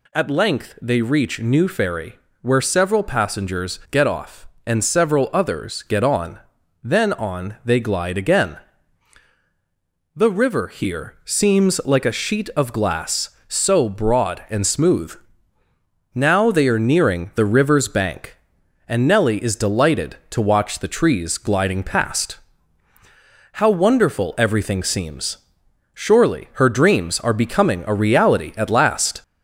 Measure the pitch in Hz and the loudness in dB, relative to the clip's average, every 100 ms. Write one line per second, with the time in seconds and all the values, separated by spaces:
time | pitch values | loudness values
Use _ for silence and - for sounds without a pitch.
0 | _ 156 151 143 214 127 - - 117 120 | _ -4 -2 0 2 0 -6 -10 -2 0
1 | 113 151 123 - 117 139 185 - 95 85 | 2 0 0 -2 0 2 2 0 -4 -4
2 | 80 - _ _ 120 131 - 180 190 214 | -10 -18 _ _ 0 0 2 0 2 0
3 | 202 123 104 - 95 90 90 - - 139 | 0 -2 -2 -2 -6 -4 -6 -10 -4 0
4 | 135 82 - - - _ - 113 - 170 | 2 0 -8 -18 -20 _ -4 -2 0 0
5 | 165 147 131 175 190 82 - - - 104 | 2 2 0 -2 -2 -6 -8 -12 -4 0
6 | 131 113 82 - _ _ _ _ 113 196 | 2 0 -4 -12 _ _ _ _ -2 0
7 | 220 - 107 90 92 107 120 123 113 95 | 0 -2 -6 -6 -8 -8 0 0 0 -2
8 | 87 92 98 190 95 71 _ _ _ _ | -2 -4 0 2 0 -6 _ _ _ _
9 | _ _ _ _ _ _ _ _ _ _ | _ _ _ _ _ _ _ _ _ _
10 | _ 147 220 190 254 170 90 - 98 85 | _ 0 0 2 0 0 -6 -6 -6 -6
11 | - _ - - 208 196 190 180 - 135 | -10 _ -8 0 2 4 2 0 0 0
12 | 123 - - 214 202 - 127 113 101 80 | 0 -4 -6 -6 -4 -4 -4 -2 -2 -2
13 | - - - _ _ - - 190 113 98 | -6 -6 -8 _ _ -4 2 2 2 0
14 | 110 123 95 85 - 107 101 - 170 117 | 0 2 0 -6 -6 -4 -2 0 2 2
15 | 80 - _ _ _ _ _ _ _ _ | -4 -16 _ _ _ _ _ _ _ _
16 | _ 123 143 185 226 170 135 113 113 165 | _ -2 2 2 2 2 2 2 2 4
17 | 135 87 87 - 104 123 143 147 - 104 | 2 0 -4 0 2 4 4 2 2 -2
18 | 95 - - _ _ _ _ _ - 117 | -2 -6 -18 _ _ _ _ _ -6 0
19 | 131 208 143 104 117 101 104 107 151 127 | 2 4 2 0 -4 -2 -2 2 2 2
20 | 73 - _ - 104 104 104 - 95 - | -4 -12 _ -2 2 2 0 -8 -8 0
21 | 165 107 85 - - 98 95 92 - 95 | 0 0 -4 -6 -2 0 0 -2 -2 -2
22 | - - - - _ _ _ _ _ _ | -2 -6 -8 -12 _ _ _ _ _ _
23 | _ _ _ _ _ - 220 185 196 262 | _ _ _ _ _ 0 2 4 2 4
24 | 175 - 87 - 117 107 98 95 - 101 | 2 0 -4 0 0 0 0 -4 -2 -4
25 | 82 71 - - _ _ _ _ _ - | -6 -8 -10 -10 _ _ _ _ _ -12
26 | - 226 180 90 - - 131 113 175 156 | 2 4 4 0 -12 0 2 4 4 2
27 | 85 - 120 110 117 - 202 90 95 101 | -2 -4 -2 0 0 2 0 0 -2 0
28 | 107 131 208 104 76 - 107 117 147 - | 2 4 4 2 -2 -6 0 2 2 0
29 | - - _ _ | -6 -6 _ _